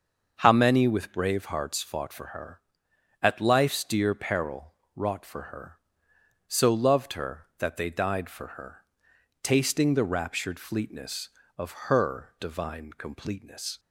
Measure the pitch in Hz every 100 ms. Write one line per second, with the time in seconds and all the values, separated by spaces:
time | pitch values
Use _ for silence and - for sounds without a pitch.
0 | _ _ _ - 120 117 123 127 123 107
1 | - 90 92 98 - 78 71 - - 80
2 | 71 - - - 76 - _ _ _ _
3 | _ _ 107 - 110 127 139 - - 107
4 | 101 101 - 95 78 67 76 _ _ -
5 | 101 95 - - - - - _ _ _
6 | _ _ _ _ _ - 123 113 127 139
7 | 127 90 69 73 _ _ 85 - 87 80
8 | 95 95 82 - - - 67 - _ _
9 | _ _ _ _ - 135 131 - 147 135
10 | 98 90 82 - 92 87 - 110 107 78
11 | 65 - - _ _ - 87 - - 131
12 | 82 65 - _ 85 80 82 80 78 -
13 | 78 71 110 101 - - - - _